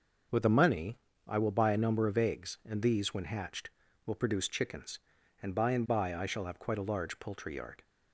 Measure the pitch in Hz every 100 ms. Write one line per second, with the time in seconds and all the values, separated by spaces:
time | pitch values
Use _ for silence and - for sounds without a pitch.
0 | _ _ _ 120 107 113 170 90 87 -
1 | _ _ - 107 110 101 110 104 113 110
2 | 110 104 113 - 87 - 113 107 120 110
3 | 101 101 80 104 92 - - _ _ _
4 | - 107 117 101 - - - - - -
5 | _ _ _ _ 101 92 117 127 113 113
6 | 92 87 95 113 90 87 - 104 98 101
7 | 85 - - 98 85 69 60 - _ _
8 | _